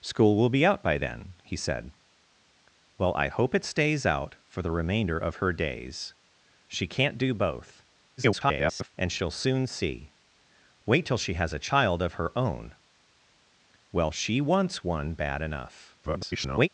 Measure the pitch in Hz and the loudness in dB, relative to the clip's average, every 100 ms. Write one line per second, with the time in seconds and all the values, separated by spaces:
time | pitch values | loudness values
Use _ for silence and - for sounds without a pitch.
0 | - - 107 104 120 131 170 - 87 73 | -8 4 6 6 4 4 4 4 2 0
1 | 69 - - - - 92 - 64 60 - | 0 -6 -14 -18 -10 -6 -4 -4 -6 -18
2 | _ _ _ _ _ _ _ _ _ - | _ _ _ _ _ _ _ _ _ 0
3 | 92 73 71 - 131 196 - - 151 151 | 2 2 0 2 2 2 0 0 2 2
4 | 104 71 69 - _ - 85 82 82 104 | 2 0 -4 -12 _ -4 -2 0 2 2
5 | 95 80 82 - 95 85 78 60 64 - | 2 0 -2 0 -2 0 -2 -4 -10 -12
6 | - - _ _ _ _ _ - 95 - | -14 -16 _ _ _ _ _ -6 -4 0
7 | 135 120 131 107 95 64 - - _ _ | 0 0 -2 2 0 -2 -12 -20 _ _
8 | _ - 117 98 135 147 76 - - - | _ 0 0 2 0 0 -2 -2 -12 -2
9 | 90 - 85 - 131 131 131 - 85 62 | -2 0 -4 0 0 0 -2 -2 -4 -4
10 | 73 _ _ _ _ _ _ _ - 131 | -14 _ _ _ _ _ _ _ 2 2
11 | 151 120 - 87 82 78 - 139 113 87 | 2 -2 -2 -2 -2 -2 0 2 4 2
12 | 87 - 85 120 123 62 57 - _ _ | -2 -2 -4 0 -2 -2 -10 -18 _ _
13 | _ _ _ _ _ _ _ _ _ 90 | _ _ _ _ _ _ _ _ _ 0
14 | 78 - - 120 147 190 190 - 87 80 | 0 0 0 0 2 2 0 -2 -2 -2
15 | 73 80 71 69 78 73 60 - - _ | -2 -2 -2 -2 -4 -6 -10 -18 -20 _
16 | - - - - - 69 160 | -6 -6 -6 -6 -2 0 2